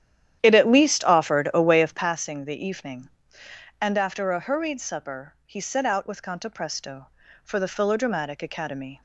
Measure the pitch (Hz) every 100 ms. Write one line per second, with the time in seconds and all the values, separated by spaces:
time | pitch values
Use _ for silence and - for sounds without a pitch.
0 | _ _ _ _ 226 214 202 262 302 -
1 | - 170 151 147 143 170 165 160 160 -
2 | 175 165 - 147 139 143 190 185 143 127
3 | 131 _ _ _ - - - _ 208 202
4 | 190 196 190 175 175 294 320 269 - 160
5 | 143 131 143 _ _ 202 - 262 262 196
6 | - 202 - 175 226 - 160 - 139 135
7 | 135 _ _ _ - 208 185 - 202 220
8 | 254 175 147 147 160 - 151 139 135 143